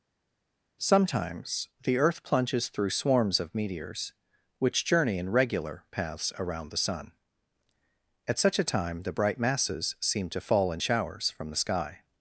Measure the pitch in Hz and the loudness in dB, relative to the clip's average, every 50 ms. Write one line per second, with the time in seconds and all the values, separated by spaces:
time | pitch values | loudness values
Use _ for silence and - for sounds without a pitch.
0 | _ _ _ _ _ _ _ _ _ _ _ _ _ _ _ _ - - 196 196 | _ _ _ _ _ _ _ _ _ _ _ _ _ _ _ _ 2 4 6 6
1 | 196 - - 110 87 85 87 - - - - - - _ _ _ - 131 127 123 | 6 4 2 -2 -2 -2 -6 -8 -8 -8 -8 -8 -8 _ _ _ 0 2 2 4
2 | 143 170 160 - _ - 151 131 127 120 - 120 - - - - 101 95 - - | 4 2 2 -2 _ 0 2 2 2 2 0 -2 -2 -2 -2 -2 -2 0 0 0
3 | - 143 131 123 113 101 90 - 87 85 - 110 107 98 92 80 76 90 - - | 2 4 4 4 4 4 2 0 -2 -2 -2 -4 -2 -2 -4 -6 -8 -8 -8 -10
4 | - - _ _ _ _ _ _ _ _ _ _ 131 127 - - - - 175 170 | -10 -10 _ _ _ _ _ _ _ _ _ _ 0 2 2 0 2 4 4 4
5 | 156 120 98 90 87 92 101 123 131 117 113 87 76 78 76 - _ _ - - | 4 2 0 0 -2 2 2 2 2 2 0 -2 -2 -4 -8 -10 _ _ -4 -4
6 | 87 80 78 - - - - - 95 87 82 80 78 78 - 80 - - 92 76 | -4 -4 -4 -6 -6 -8 -4 -4 -4 -4 -4 -6 -6 -6 -4 -4 -2 -2 -4 -6
7 | - - _ _ _ _ _ _ _ _ _ _ _ _ _ _ _ _ _ _ | -8 -12 _ _ _ _ _ _ _ _ _ _ _ _ _ _ _ _ _ _
8 | _ _ _ _ _ - 117 - - 196 - - 170 - - 107 87 85 85 85 | _ _ _ _ _ -4 -2 2 2 2 2 2 -2 0 0 0 0 -2 -4 -4
9 | 90 98 85 - 104 104 98 123 120 123 139 135 - - 90 73 80 - - _ | -6 -4 0 2 0 0 2 2 0 0 0 0 -2 -2 -2 -4 -4 -6 -6 _
10 | - - - 107 95 85 - 92 - - 110 101 95 90 82 80 - - 120 117 | -4 -2 -2 -2 -2 -2 -4 -6 0 2 4 4 4 2 0 -2 0 0 0 0
11 | 92 78 82 101 - - - _ 78 78 76 - - - 98 90 80 73 - - | 0 -4 -6 -6 -6 -6 -6 _ -10 -6 -4 -4 -2 0 0 -2 -2 -4 -8 -16
12 | _ _ _ _ | _ _ _ _